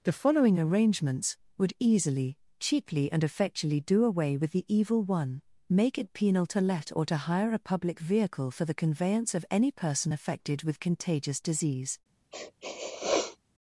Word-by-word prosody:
The 180 - +1
following 270 - +5
arrangements 170 -5 +2 0.2
would 190 0 0
easily, 150 - +2 0.2
cheaply, 165 - 0
and 160 0 +1
effectually 155 -2 -1
do 195 +10 +4
away 165 -11 +1
with 155 +2 -2
the 185 0 -1
evil: 215 +2 +2
one. 155 -9 -2 0.3
Make 220 +10 +3
it 205 -8 -5
penal 190 -4 +2
to 200 - +2
let 190 -5 -1
or 160 - +1
to 165 - 0
hire 175 +9 0
a 220 - +1
public 180 -4 -3
vehicle 165 - -1
for 155 +7 -3
the 160 -2 -4
conveyance 180 +8 0
of 175 -3 -2
any 245 +8 +3
person 160 - -1
affected 150 0 -4
with 155 -3 -3
contagious 160 -6 -2
disease. 150 -5 -2
175 Hz, 155 wpm, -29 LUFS, 150-205 Hz, 0.3 s, following